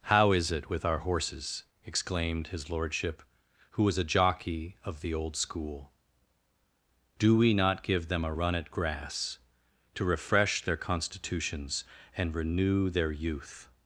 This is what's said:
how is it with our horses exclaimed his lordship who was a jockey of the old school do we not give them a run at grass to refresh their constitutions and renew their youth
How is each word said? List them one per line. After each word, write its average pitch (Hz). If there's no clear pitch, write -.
how 107
is 87
it 78
with 85
our 80
horses 80
exclaimed 82
his 80
lordship 82
who 110
was 95
a 92
jockey 87
of 76
the 82
old 80
school 73
do 110
we 113
not 95
give 87
them 85
a 80
run 85
at 85
grass 71
to 101
refresh 98
their 82
constitutions -
and 85
renew 92
their 82
youth 76